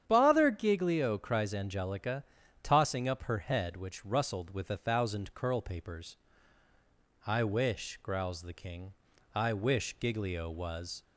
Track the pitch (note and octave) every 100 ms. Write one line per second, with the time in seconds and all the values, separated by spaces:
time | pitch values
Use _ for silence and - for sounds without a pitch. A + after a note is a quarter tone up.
0 | _ A3+ C#4+ D4+ D4+ G#3 G#3+ G3+ F3 E3
1 | B2+ G#2 - A2+ G#2 G2+ G2 G2 F#2 G2
2 | - C3+ - _ - _ - D3 D3+ C3
3 | B2+ C3 - A2 - B2+ F2 E2+ F#2 -
4 | G2 B2 C#3 F#2+ F2 G2 F#2+ G2+ - A#2
5 | A#2+ G#2 F#2+ - B2+ B2 - E2+ - E2
6 | - - _ _ _ _ _ _ _ _
7 | _ _ - A2 A2+ G#2+ C3 G2+ - -
8 | - F#2+ F#2 F2 F2 F2 F#2+ F2 F#2 -
9 | _ _ _ G#2 A#2 G#2 A2+ B2+ - -
10 | A#2+ A2 G2 F2 E2 E2 F2 E2 F2 -
11 | _